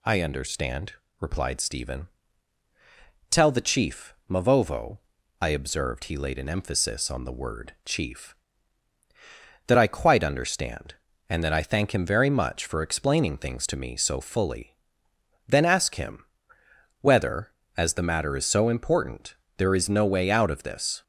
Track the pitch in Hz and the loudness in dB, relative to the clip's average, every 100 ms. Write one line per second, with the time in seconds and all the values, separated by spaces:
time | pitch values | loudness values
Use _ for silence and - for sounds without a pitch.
0 | - 104 80 67 65 - 69 65 - - | 2 0 0 -4 -6 -4 -4 -4 -8 -14
1 | _ _ 80 - 65 65 - - 64 65 | _ _ -4 -2 -2 -4 -6 -6 -8 -10
2 | 82 _ _ _ _ _ _ _ _ - | -12 _ _ _ _ _ _ _ _ -20
3 | - _ _ - 151 127 - - 87 - | -20 _ _ 4 6 4 0 0 0 -4
4 | - _ _ 92 92 135 107 64 58 104 | -18 _ _ 0 4 4 2 -4 -8 -14
5 | _ _ _ _ 82 73 65 80 65 60 | _ _ _ _ 0 0 -2 -2 -2 -4
6 | - 69 69 67 67 92 - 69 - 55 | -8 -6 -4 -6 -6 -6 -4 -2 -2 -4
7 | - 64 62 62 64 55 57 - - - | -6 -6 -8 -8 -8 -8 -14 -16 -8 -6
8 | 78 - - _ _ _ _ _ _ _ | -6 -8 -20 _ _ _ _ _ _ _
9 | _ _ - - - _ - 120 110 - | _ _ -20 -20 -20 _ 4 4 4 4
10 | 170 123 78 65 60 - 62 58 - - | 4 4 2 -2 -6 -6 -8 -8 -18 -20
11 | _ _ _ 85 80 80 80 107 101 101 | _ _ _ -2 2 0 0 0 0 -2
12 | 87 104 135 135 67 - - 82 78 - | 2 2 4 2 0 -4 -6 -4 -4 -2
13 | 139 156 98 69 67 64 - 69 64 62 | 2 2 0 -4 -8 -6 -6 -6 -6 -4
14 | - 67 - 117 90 58 - _ _ _ | -2 -2 -4 -2 -2 -4 -12 _ _ _
15 | _ _ _ _ - 143 170 185 - - | _ _ _ _ 2 4 6 4 0 -4
16 | 65 - _ _ _ _ _ _ _ _ | -8 -10 _ _ _ _ _ _ _ _
17 | - 127 - - - _ _ - 85 - | 4 6 4 -4 -8 _ _ -2 0 0
18 | 87 82 73 69 - 104 113 117 - 165 | 0 0 -2 -4 0 2 2 0 0 0
19 | 67 53 - _ _ - 95 95 92 104 | 0 -10 -16 _ _ 0 2 4 2 2
20 | 104 95 92 110 101 73 - - - - | 4 2 2 2 2 0 -8 -8 -8 -6